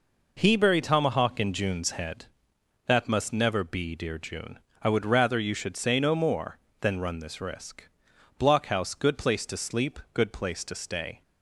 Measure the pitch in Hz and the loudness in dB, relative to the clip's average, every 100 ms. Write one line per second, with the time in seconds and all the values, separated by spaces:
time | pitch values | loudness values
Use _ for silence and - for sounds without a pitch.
0 | _ _ _ - 190 220 202 175 - 151 | _ _ _ 2 4 6 6 4 2 2
1 | 143 131 123 - 101 92 98 87 - - | 2 2 2 2 -2 0 -2 -2 -4 -4
2 | 82 - - _ _ _ _ _ - 123 | -8 -8 -16 _ _ _ _ _ 2 2
3 | - 107 - 110 117 107 87 - 85 82 | 4 -2 0 0 2 2 -2 -4 -6 -6
4 | 82 80 - 80 - - _ _ 113 107 | -8 -8 -10 -12 -12 -16 _ _ 0 2
5 | 107 123 120 120 107 104 98 - 120 127 | 4 4 4 0 -2 -4 -6 -4 0 2
6 | 143 160 160 90 80 - _ _ 107 92 | 2 0 0 -2 -6 -14 _ _ -2 0
7 | 90 82 78 - 92 - - - - _ | -4 -6 -10 -10 -10 -10 -14 -18 -20 _
8 | _ _ _ _ 131 147 - 98 90 - | _ _ _ _ 4 4 2 -2 -2 0
9 | 143 139 131 107 - 95 - 113 139 - | 0 2 0 0 -4 -8 -4 -2 -4 -6
10 | - - 110 - 95 82 - - - 85 | -8 -2 -2 -2 -6 -6 -10 -10 -8 -6
11 | 80 - _ _ | -6 -12 _ _